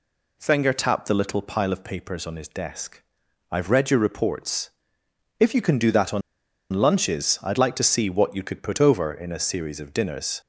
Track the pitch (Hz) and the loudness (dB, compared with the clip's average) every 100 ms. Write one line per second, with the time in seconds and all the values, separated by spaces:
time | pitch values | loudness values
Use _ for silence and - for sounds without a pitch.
0 | _ _ _ _ - 147 135 127 127 110 | _ _ _ _ 0 2 2 2 0 0
1 | - 101 101 104 - - 98 92 - 92 | 2 0 2 -2 -2 -2 0 -2 -6 -10
2 | - 87 - 80 76 - 82 - - - | -8 -8 -8 -10 -10 -8 -10 -10 -14 -16
3 | _ _ _ _ _ 87 92 127 139 135 | _ _ _ _ _ -4 2 2 4 2
4 | 104 - 107 76 - - - _ _ _ | 2 0 -2 -2 -8 -8 -10 _ _ _
5 | _ _ _ _ 226 254 - 135 113 107 | _ _ _ _ 2 2 2 2 4 2
6 | 95 101 - _ _ _ _ 95 131 190 | 0 -4 -6 _ _ _ _ 2 2 2
7 | - 78 - - 95 107 131 - 131 - | 0 -2 -2 -4 -2 0 0 2 0 2
8 | 104 90 101 98 - 92 - 98 143 104 | 0 2 2 0 -6 -8 -6 4 4 4
9 | 78 73 87 85 - 92 78 76 73 117 | 0 -4 -8 -6 -4 -4 -6 -8 -6 -2
10 | 95 69 - - | -2 -4 -6 -8